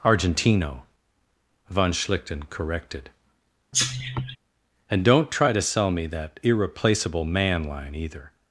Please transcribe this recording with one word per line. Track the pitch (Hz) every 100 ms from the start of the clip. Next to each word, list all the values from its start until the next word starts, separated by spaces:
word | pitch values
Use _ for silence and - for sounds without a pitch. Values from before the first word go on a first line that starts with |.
"Argentino," | 113 107 90 82 117 104 76 65 _ _ _ _ _ _ _ _ _
von | 92 92
Schlichten | 85 - 95 - 78 73
corrected. | - 80 82 - - - _ _ _ _ _ _ - - - 127 127 - - _ _ _ _ _
"And | 101
don't | 92 135 151
try | - 139
to | 104
sell | - 113 98
me | 87 80
that | 82 78 -
Irreplaceable | 120 113 95 - 113 104 87 82
Man | 80 92 98 87
line, | 76 71 71
either. | 76 80 71 - _ _